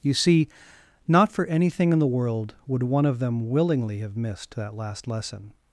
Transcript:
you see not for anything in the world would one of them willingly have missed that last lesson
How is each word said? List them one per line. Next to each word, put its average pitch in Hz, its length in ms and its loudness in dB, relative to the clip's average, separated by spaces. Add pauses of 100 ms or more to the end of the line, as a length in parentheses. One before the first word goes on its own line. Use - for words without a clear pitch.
you 143 120 0
see 160 340 4 (600)
not 180 240 4
for 185 160 -2
anything 175 440 2
in 160 80 4
the 151 80 4
world 117 480 -2 (120)
would 127 160 -2
one 139 220 2
of 131 140 0
them 117 300 -2
willingly 131 500 0
have 104 160 -8
missed 113 400 -6
that 107 200 -8
last 107 320 -10
lesson 107 460 -8 (200)